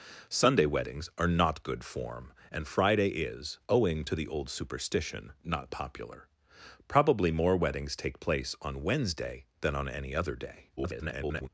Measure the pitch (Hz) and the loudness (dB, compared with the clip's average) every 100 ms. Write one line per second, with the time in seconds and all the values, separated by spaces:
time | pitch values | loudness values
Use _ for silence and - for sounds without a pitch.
0 | - - - - 127 123 76 69 62 67 | -18 -20 -6 4 6 6 4 2 -2 -6
1 | - - 85 85 82 78 - 62 - 69 | -8 0 2 6 4 2 -6 -6 -6 -6
2 | 58 60 64 - - 73 78 - 98 107 | -6 -8 -12 -18 -12 -8 -2 2 4 4
3 | 98 - 69 58 71 - - 120 101 78 | 2 0 -6 -6 -10 -12 2 4 4 2
4 | 78 80 76 73 67 - - - - 92 | -2 -2 -2 -4 -6 -8 -8 -6 -2 -2
5 | - 52 50 - 85 78 65 - 69 - | -2 -10 -14 -14 -6 -6 -6 -8 -8 -8
6 | 57 60 - _ _ - - - _ 139 | -12 -14 -20 _ _ -20 -20 -20 _ 4
7 | 151 117 90 82 87 92 78 71 71 - | 6 6 4 4 4 4 2 0 -6 -6
8 | 78 - - 76 64 - 73 67 76 143 | -6 -4 -2 -2 -2 -8 -8 -4 -2 0
9 | 107 78 62 62 - _ 76 71 67 67 | -2 -2 -6 -8 -18 _ -2 -2 -4 -6
10 | 65 71 85 62 - - - - - - | -4 -4 -4 -6 -10 -14 -14 -6 -4 -4
11 | 80 64 73 76 65 | -6 -4 -4 -4 -6